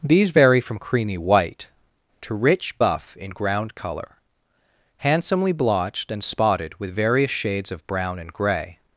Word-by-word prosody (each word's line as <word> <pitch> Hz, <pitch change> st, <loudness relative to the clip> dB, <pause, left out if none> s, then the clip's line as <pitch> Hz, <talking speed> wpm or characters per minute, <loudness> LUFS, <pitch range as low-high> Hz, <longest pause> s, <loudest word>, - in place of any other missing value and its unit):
These 175 Hz, +6 st, +5 dB
vary 130 Hz, -5 st, +8 dB
from 115 Hz, -3 st, -9 dB
creamy 110 Hz, -7 st, -2 dB
white 90 Hz, 0 st, +2 dB, 0.5 s
to -, -, -8 dB
rich -, -, +1 dB
buff -, -, -1 dB
in 95 Hz, 0 st, -12 dB
ground 100 Hz, +3 st, -3 dB
colour, -, -, -10 dB, 0.8 s
handsomely 185 Hz, +6 st, +2 dB
blotched 110 Hz, -, -1 dB
and 105 Hz, -1 st, -7 dB
spotted 95 Hz, -8 st, 0 dB
with 95 Hz, -3 st, -8 dB
various 120 Hz, +6 st, +2 dB
shades 100 Hz, -3 st, -3 dB
of 90 Hz, -, -10 dB
brown 90 Hz, -2 st, -4 dB
and 85 Hz, 0 st, -14 dB
gray. 100 Hz, -4 st, -3 dB
105 Hz, 145 wpm, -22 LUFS, 95-130 Hz, 0.8 s, vary